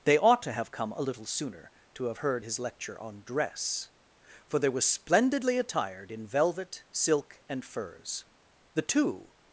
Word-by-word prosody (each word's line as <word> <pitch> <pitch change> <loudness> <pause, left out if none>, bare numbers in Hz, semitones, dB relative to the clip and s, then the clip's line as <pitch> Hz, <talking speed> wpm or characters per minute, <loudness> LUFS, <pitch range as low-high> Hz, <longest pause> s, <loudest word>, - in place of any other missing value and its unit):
They 145 0 +8
ought 235 +7 +8
to - - -4
have 115 -1 -4
come 115 -5 -4
a - - -5
little 125 -6 -4
sooner - - -4 0.2
to 130 - -6
have 115 -2 -4
heard 130 -6 -1
his 115 +1 -3
lecture 125 -1 -7
on 110 -2 -12
dress, 135 +7 -2 0.6
for 150 - +1
they 140 -1 +4
were 130 0 -2
splendidly 250 - +4
attired 95 - -3
in 110 0 -10
velvet, 175 - 0
silk, 155 -3 +2
and 135 -3 -6
furs. - - -7 0.5
The 155 - +2
two 295 +1 +1
140 Hz, 170 wpm, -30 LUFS, 115-175 Hz, 0.6 s, They